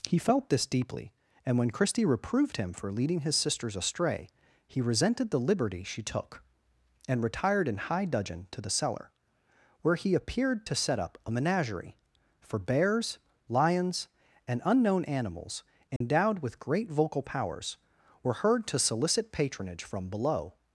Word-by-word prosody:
He 175 Hz, -, +3 dB
felt 245 Hz, +9 st, +3 dB
this -, -, +4 dB
deeply, 125 Hz, -2 st, -3 dB, 0.3 s
and 125 Hz, -2 st, +2 dB
when 120 Hz, -1 st, +2 dB
Christie 205 Hz, -, +2 dB
reproved 275 Hz, +7 st, +2 dB
him 95 Hz, -6 st, -4 dB
for 100 Hz, +2 st, -7 dB
leading 140 Hz, -, 0 dB
his 150 Hz, -1 st, +1 dB
sisters 120 Hz, -9 st, +1 dB
astray, 90 Hz, -, -1 dB, 0.4 s
he 130 Hz, -, -2 dB
resented 200 Hz, -, +2 dB
the 145 Hz, -, +2 dB
liberty 110 Hz, -, 0 dB
she 115 Hz, -, -6 dB
took, -, -, -6 dB, 0.6 s
and 125 Hz, -3 st, +1 dB
retired 190 Hz, -, +2 dB
in 105 Hz, -4 st, -2 dB
high 175 Hz, -, -1 dB
dudgeon 95 Hz, -, -4 dB
to -, -, -9 dB
the -, -, -8 dB
cellar, -, -, 0 dB, 0.7 s
where 165 Hz, +3 st, +4 dB
he 180 Hz, +2 st, 0 dB
appeared 245 Hz, -, 0 dB
to -, -, -3 dB
set -, -, +2 dB
up -, -, -6 dB
a 110 Hz, -, -6 dB
menagerie, 135 Hz, -, -1 dB, 0.4 s
for 110 Hz, -, -5 dB
bears, 190 Hz, -, +2 dB, 0.3 s
lions, 175 Hz, +8 st, +2 dB, 0.4 s
and 120 Hz, -1 st, -2 dB
unknown 205 Hz, -7 st, +5 dB
animals, 115 Hz, -, -5 dB, 0.3 s
endowed 160 Hz, -, +2 dB
with 115 Hz, -2 st, -6 dB
great 165 Hz, -, -1 dB
vocal 150 Hz, -1 st, +1 dB
powers, -, -, -5 dB, 0.4 s
were 125 Hz, -1 st, -1 dB
heard 220 Hz, +1 st, +4 dB
to 140 Hz, -, -1 dB
solicit 165 Hz, -, +3 dB
patronage 95 Hz, -, -3 dB
from 95 Hz, -2 st, -7 dB
below. 120 Hz, +11 st, -2 dB
145 Hz, 155 wpm, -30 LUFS, 115-195 Hz, 0.7 s, unknown